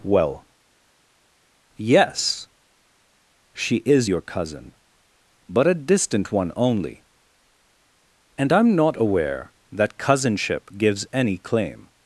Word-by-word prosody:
"Well; - - 0 1.3
yes. - - +2 1.0
She - - -1
is 130 -6 +4
your 95 - -1
cousin, 80 -5 -9 0.7
but - - +2
a 180 - +4
distant 140 - 0
one 95 -6 -1
only; 115 -8 -2 1.3
and 140 +4 +1
I'm 215 -1 +5
not 155 0 +3
aware 110 -4 -1 0.2
that 105 +1 -1
cousinship 130 -7 -1
gives 105 -1 +1
any 120 -8 -1
claim." 110 +2 -4
115 Hz, 100 wpm, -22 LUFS, 100-140 Hz, 1.3 s, I'm